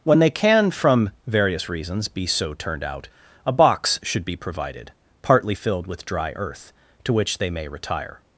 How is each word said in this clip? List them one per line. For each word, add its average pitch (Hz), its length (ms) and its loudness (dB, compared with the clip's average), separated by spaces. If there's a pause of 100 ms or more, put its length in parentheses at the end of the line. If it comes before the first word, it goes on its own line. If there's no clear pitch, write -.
When 156 140 6
they 160 140 6
can 214 400 4
from 120 400 4 (160)
various 101 420 0
reasons 87 380 -6
be 92 180 -6
so 80 300 -4
turned 76 280 -8
out, 69 240 -10 (380)
a 135 60 -2
box 131 500 2
should 92 240 -6
be 87 100 -6
provided, 71 560 -10 (300)
partly 120 320 4
filled 95 360 -4
with 90 180 -10
dry 80 320 -6
earth, 90 340 -12 (320)
to 127 100 0
which 107 260 0
they 90 120 -2
may 80 160 -6
retire. - 540 -8 (160)